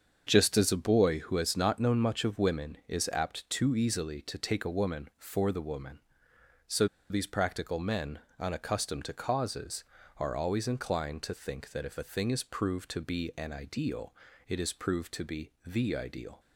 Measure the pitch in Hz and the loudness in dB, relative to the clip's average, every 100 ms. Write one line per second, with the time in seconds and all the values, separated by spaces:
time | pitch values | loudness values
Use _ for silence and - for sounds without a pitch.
0 | _ _ - 104 - 107 95 92 95 113 | _ _ 6 8 8 4 4 2 4 6
1 | 92 80 - 90 82 92 92 - 120 117 | 6 4 0 0 0 2 2 4 2 4
2 | 117 - 113 101 98 80 76 78 - 85 | 2 2 -2 2 2 2 -6 -12 -6 -2
3 | - - 80 - - - 127 113 117 95 | 0 0 -2 -4 -6 0 2 4 2 0
4 | 78 73 - - - 110 87 87 98 78 | -4 -6 -8 -6 -2 -2 0 0 0 -2
5 | 67 _ - - 98 90 76 73 67 69 | -8 _ -4 2 2 0 -4 -6 -8 -16
6 | _ _ _ _ - _ _ - 104 _ | _ _ _ _ -20 _ _ 2 2 _
7 | _ 101 - 101 92 - - 85 92 107 | _ -2 -2 0 0 0 -4 -2 0 -2
8 | 73 76 - - 92 - - 104 - 78 | -2 -8 -14 -6 -4 -4 -2 -2 -2 -4
9 | - - - 131 123 - 90 - - - | -6 -6 -2 0 0 -6 -8 -10 -12 -20
10 | - - 73 64 87 107 110 127 - 87 | -20 -4 -2 0 0 0 0 -4 0 0
11 | 76 78 - 90 - 69 - 71 78 - | 0 -6 -8 -6 -6 -8 -8 -8 -6 -8
12 | - - 104 131 - - 98 92 - 90 | -6 -2 0 0 -4 0 0 0 -4 -6
13 | 80 85 82 - 78 71 71 123 147 - | -2 -2 -2 -4 -8 -8 -8 -4 -2 -4
14 | - - - - - 90 85 - - 87 | -8 -16 -20 -20 -6 -2 -2 -2 0 0
15 | 82 - 78 78 80 _ 90 104 120 71 | -2 -8 -6 -6 -8 _ -4 0 0 0
16 | 64 62 57 - _ | -4 -8 -12 -14 _